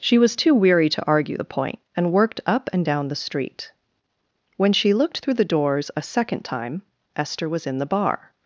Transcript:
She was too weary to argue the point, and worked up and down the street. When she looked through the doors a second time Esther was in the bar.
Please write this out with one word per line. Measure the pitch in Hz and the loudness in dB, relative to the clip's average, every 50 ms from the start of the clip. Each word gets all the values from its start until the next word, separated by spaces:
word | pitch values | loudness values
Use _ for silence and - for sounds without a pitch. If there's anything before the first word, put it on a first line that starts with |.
| - | 2
She | - 240 | 2 4
was | 233 240 226 - | 4 4 4 2
too | - - 320 294 | 2 2 4 4
weary | 226 190 185 180 170 160 156 | 6 6 6 6 4 4 2
to | - - - | 0 -2 0
argue | - 151 151 151 - - | 2 2 2 2 -2 -4
the | - | -6
point, | 147 _ - 135 135 - - _ _ _ _ | -6 _ -4 -4 -4 -4 -8 _ _ _ _
and | - 175 175 | 0 0 2
worked | 170 196 220 220 - - _ | 4 2 2 2 -2 -6 _
up | 175 202 262 - - | -2 -2 -2 -2 -2
and | - 180 170 | -2 -2 0
down | 156 147 147 143 139 | 0 0 -2 -2 -4
the | 143 | -6
street. | - - - - 147 131 - _ - - - _ _ _ _ _ _ _ _ _ _ _ _ _ _ _ _ _ | -8 -8 -6 -6 -6 -6 -6 _ -16 -20 -20 _ _ _ _ _ _ _ _ _ _ _ _ _ _ _ _ _
When | - 196 202 | 0 2 2
she | 202 - - 202 202 | 2 2 2 2 4
looked | 220 285 330 - - | 4 2 0 -2 -6
through | - 277 262 | -4 -2 0
the | 233 202 | 0 0
doors | 165 175 151 147 143 139 147 143 - - | 2 2 0 2 2 0 0 -4 -4 -8
a | 156 - | -8 -10
second | - - 240 233 - - - - | -4 -4 -4 -2 -2 -6 -8 -6
time | - 131 120 117 120 143 190 _ _ _ _ _ _ _ | -8 -8 -6 -6 -6 -8 -10 _ _ _ _ _ _ _
Esther | - 147 - - - 170 156 | -6 -6 -6 -6 -8 -6 -4
was | 165 165 - | -4 -4 -4
in | 139 131 131 | -4 -4 -4
the | 143 | -4
bar. | 151 196 202 202 147 - - - _ _ _ _ | -2 -2 -2 0 -2 -2 -4 -8 _ _ _ _